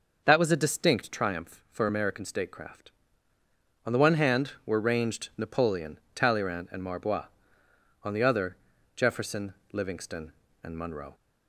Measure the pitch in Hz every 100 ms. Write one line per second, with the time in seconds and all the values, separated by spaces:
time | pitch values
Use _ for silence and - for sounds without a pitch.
0 | _ _ - 156 160 156 151 - 175 110
1 | - - 107 87 82 - _ - 107 107
2 | 101 - 95 - 90 - 80 - - _
3 | _ _ _ _ _ _ _ _ - 120
4 | 151 160 147 123 139 - - 110 110 120
5 | 117 - - - 110 - 120 92 78 78
6 | _ - 127 110 95 87 87 98 92 90
7 | 104 95 - _ _ _ _ _ _ _
8 | 104 104 127 113 92 - _ _ _ -
9 | 123 - 107 107 101 - _ 101 95 85
10 | - 85 78 _ _ _ 82 80 82 78
11 | 69 - _ _